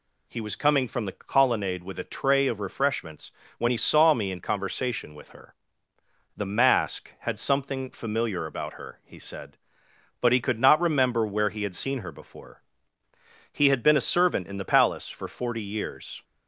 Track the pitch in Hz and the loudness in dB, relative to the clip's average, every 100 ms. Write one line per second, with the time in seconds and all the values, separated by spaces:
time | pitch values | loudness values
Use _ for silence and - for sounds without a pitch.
0 | _ _ _ 117 107 - 147 147 127 127 | _ _ _ -8 -6 0 2 2 0 -2
1 | 101 - - 135 135 110 98 92 90 92 | -4 -6 0 4 4 2 -2 -4 -6 -8
2 | 90 - 135 139 135 104 98 - 139 - | -8 -4 2 2 2 -2 -6 0 -2 -2
3 | 85 78 - _ - _ 117 120 - 151 | -10 -14 -18 _ -20 _ 0 0 2 4
4 | 160 131 98 90 - 104 95 - 127 120 | 6 4 0 -4 -2 -2 -2 -2 -4 -4
5 | 76 76 - - - _ _ _ _ _ | -10 -14 -14 -18 -20 _ _ _ _ _
6 | _ _ _ - 98 107 127 101 80 - | _ _ _ -6 -4 2 4 4 0 -8
7 | - _ - 107 - 139 135 135 131 - | -14 _ -6 -6 0 0 0 -6 -6 -6
8 | 113 110 117 90 80 82 76 - 67 - | -4 -2 0 -2 -4 -6 -8 -8 -14 -14
9 | _ 82 - 80 71 _ _ _ _ _ | _ -16 -10 -10 -12 _ _ _ _ _
10 | _ _ 123 123 127 113 131 156 165 147 | _ _ 2 2 0 4 4 6 4 2
11 | 127 117 107 101 104 104 101 90 131 135 | 2 2 0 0 0 0 -4 -4 -4 -4
12 | 92 73 73 78 65 - _ _ _ _ | -6 -10 -14 -14 -16 -18 _ _ _ _
13 | _ _ _ - _ - 143 135 143 147 | _ _ _ -20 _ 2 2 4 4 2
14 | - 175 180 113 87 98 92 139 113 80 | 2 2 2 0 -4 -6 2 4 4 0
15 | - - 92 - 120 113 101 107 85 67 | -10 -10 -10 -4 -4 -4 -4 -4 -4 -6
16 | - - _ _ | -14 -16 _ _